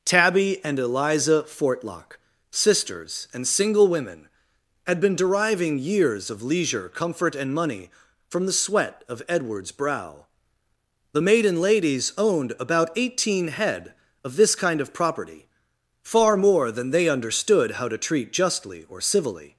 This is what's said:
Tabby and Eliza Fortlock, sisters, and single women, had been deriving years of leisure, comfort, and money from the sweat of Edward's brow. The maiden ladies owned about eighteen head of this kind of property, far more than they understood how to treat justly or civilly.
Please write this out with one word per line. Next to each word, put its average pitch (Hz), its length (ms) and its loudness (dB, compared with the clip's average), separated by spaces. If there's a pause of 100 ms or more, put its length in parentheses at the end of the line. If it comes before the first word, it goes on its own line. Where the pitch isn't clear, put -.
Tabby 185 580 4
and 143 160 -4
Eliza 143 640 0
Fortlock, 117 720 -6 (320)
sisters, - 840 -2
and 127 140 -6
single 208 400 4
women, 104 400 -4 (600)
had 180 120 0
been 196 160 2
deriving 185 640 0
years 135 500 0
of 107 140 -10
leisure, 131 460 -2
comfort, 165 460 -4
and 135 180 -4
money 143 360 -4 (380)
from 180 180 -2
the 190 80 -2
sweat 190 540 -2
of 120 220 -10
Edward's 110 420 -4
brow. 107 540 -6 (880)
The 147 80 2
maiden 196 400 4
ladies 170 560 2
owned 165 420 0
about 165 380 0
eighteen 220 520 -2
head 131 440 -4 (320)
of 127 120 -8
this 208 200 6
kind 170 240 0
of 131 140 -6
property, 90 520 -4 (560)
far 220 340 4
more 185 360 4
than 123 180 -6
they 170 180 2
understood 123 640 2
how 120 160 -6
to 107 100 -4
treat 135 340 -4
justly 98 560 -2
or 90 120 -16
civilly. 98 480 -2 (100)